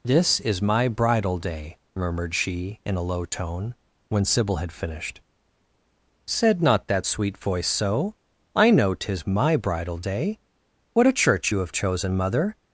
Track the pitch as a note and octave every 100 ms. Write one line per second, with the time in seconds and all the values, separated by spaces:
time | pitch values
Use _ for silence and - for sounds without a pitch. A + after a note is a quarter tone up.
0 | A#2 D3 F3+ - A#2 F#2 G2+ A2 B2+ G#2+
1 | A#2 A#2 G2 F2+ F2 D#2+ D#2 - _ F#2+
2 | F2 E2+ E2+ - - F2+ F#2 G#2+ - F#2
3 | F2 F2+ F2 - E2+ F2 A2 - _ _
4 | _ G#2+ G2 - G#2 E2+ E2 - E2 D#2+
5 | - - _ _ _ _ _ _ _ _
6 | _ _ - - A3+ F#3 D#3+ G#2+ - G2
7 | - - G2+ G2 G2+ F2+ E2+ - G2+ A2+
8 | G3 - _ _ _ - A3 F#3 G2 F#2
9 | - F#2 F#2+ G2 C#3+ D3+ G2 E2 F2+ E2+
10 | F#2+ G2+ F3 A3 _ _ _ _ _ A3+
11 | B3 B3+ - F#2+ - G2+ F2+ - G2 F#2
12 | F#2+ F#2+ F#2+ A#2 G3+ - _